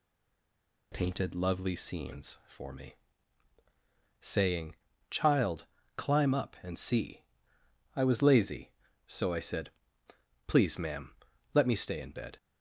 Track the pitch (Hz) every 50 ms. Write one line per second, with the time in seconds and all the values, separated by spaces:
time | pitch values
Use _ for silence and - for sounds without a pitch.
0 | _ _ _ _ _ _ _ _ _ _ _ _ _ _ _ _ _ _ - -
1 | 95 90 90 - 92 87 - 90 90 95 95 92 95 95 90 - - - 95 85
2 | 71 76 76 69 - - - - _ - - - 69 67 67 67 67 64 - _
3 | _ _ _ _ _ _ _ _ _ _ _ _ _ _ _ _ _ _ _ _
4 | _ _ _ _ - - - 107 98 92 87 85 80 78 - _ _ _ _ _
5 | _ _ - - - 156 147 143 117 95 82 85 - _ _ _ _ _ _ -
6 | - - 143 147 143 135 131 139 - - - - - 90 85 - - - 120 117
7 | 85 - - - _ _ _ _ _ _ _ _ _ _ _ _ _ _ _ 139
8 | 131 131 123 - 143 143 139 120 98 - 73 - - - _ _ _ _ _ _
9 | _ - - - 107 92 87 85 - - - 82 80 - _ _ _ _ _ _
10 | _ - - _ _ _ _ _ _ - - 143 101 82 - - 85 78 76 -
11 | - - - _ - _ _ _ _ _ - 147 135 123 117 - - - 92 76
12 | 69 69 - 60 58 60 - - _ _ _ _